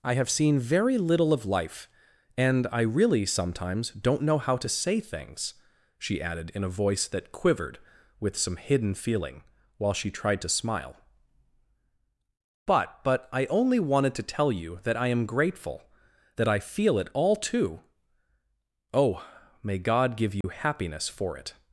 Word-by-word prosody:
I 125 0 0
have 130 -2 +1
seen 150 0 +4
very 190 - +3
little 170 -5 +4
of 125 -8 -1
life, 95 -5 -3 0.5
and 130 -1 +3
I 120 - 0
really 115 - +3
sometimes 90 +4 -2
don't 125 +6 0
know 155 +1 +3
how 130 -3 0
to 130 - -5
say 190 +5 +1
things," 215 0 -7 0.4
she - - -4
added 85 -1 -6
in 100 - -4
a 95 - -2
voice 100 +1 0
that - - -7
quivered - - 0 0.4
with 100 -1 -3
some 90 -4 0
hidden 110 - +1
feeling, 110 +3 -4 0.3
while 100 -1 0
she 100 +2 -2
tried 100 -1 -1
to 90 - -6
smile;" - - -1 1.7
but - - +1
but 130 -1 +1
I 130 +1 0
only 245 +6 +3
wanted 140 - +2
to - - -4
tell 145 -2 +1
you 85 -4 -7
that 115 0 0
I 125 +1 +1
am 120 -1 +1
grateful, 145 - -2 0.5
that 115 -1 +2
I 105 -1 +3
feel 210 - +1
it - - -4
all 200 +4 +4
too... 215 - -2 1.1
Oh, - - +2 0.4
may 100 -2 -3
God 120 +4 +2
give 110 -3 -1
you 100 -1 -4
happiness 90 - -3
for - - -6
it - - -11
120 Hz, 165 wpm, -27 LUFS, 100-150 Hz, 1.7 s, seen